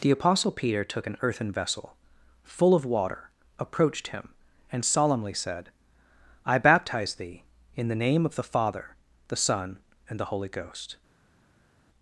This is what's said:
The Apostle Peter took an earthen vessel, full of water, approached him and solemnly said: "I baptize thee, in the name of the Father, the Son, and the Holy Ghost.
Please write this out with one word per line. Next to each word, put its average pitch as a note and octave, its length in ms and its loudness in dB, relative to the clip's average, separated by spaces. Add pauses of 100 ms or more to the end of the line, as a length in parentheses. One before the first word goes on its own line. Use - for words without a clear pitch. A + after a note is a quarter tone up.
The C#3+ 100 2
Apostle F3+ 400 2
Peter G#2 320 -2
took - 240 -6
an G#2 160 -8
earthen A2+ 300 -2
vessel, - 440 -6 (460)
full F#3 320 4
of D3 120 2
water, G#2+ 460 -2 (280)
approached - 480 0
him - 260 -12 (380)
and B2 140 -4
solemnly C3 480 2
said: F2 380 -8 (760)
"I B2 140 2
baptize B2+ 560 4
thee, F2 300 -12 (300)
in A#2 140 -2
the A2+ 60 0
name C#3 320 4
of - 80 -4
the B2 80 -2
Father, G#2+ 520 -2 (340)
the - 80 -4
Son, F#2+ 420 -2 (280)
and G#2+ 140 -8
the G#2 80 -4
Holy G2 200 -4
Ghost. - 480 -12 (1040)